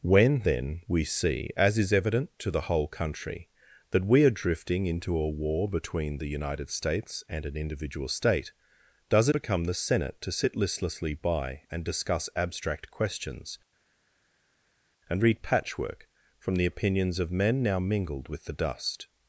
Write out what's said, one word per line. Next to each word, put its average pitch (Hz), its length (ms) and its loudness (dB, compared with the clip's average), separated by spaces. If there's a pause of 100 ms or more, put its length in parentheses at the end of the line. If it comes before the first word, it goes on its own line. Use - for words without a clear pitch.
When, 107 360 6
then, 76 480 0
we 85 160 2
see, - 520 0
as 101 220 4
is 101 160 2
evident 107 460 2
to - 100 -4
the 80 160 -2
whole 78 220 2
country, - 640 -6 (420)
that 95 140 4
we 131 200 8
are 127 100 6
drifting 90 520 0
into 85 280 -2
a 78 140 0
war 78 400 -2
between 78 480 -2
the 76 120 -6
United 71 420 -4
States - 580 -2
and 78 160 -6
an 71 100 -4
individual 73 520 -4
State, 85 440 2 (580)
does 113 220 6
become 95 340 0
the 90 80 0
Senate - 480 0
to 92 100 -6
sit - 240 -2
listlessly 82 580 -2
by 71 560 -2
and 82 140 -6
discuss 85 520 -2
abstract 85 540 -4
questions, - 680 -6 (1500)
and 98 140 0
read 113 180 4
patchwork - 680 -4 (280)
from 92 200 -2
the 90 80 2
opinions 92 560 0
of 85 100 -2
men 107 320 2
now 98 160 2
mingled 90 480 -2
with - 180 -8
the - 80 -8
dust? - 540 -4 (220)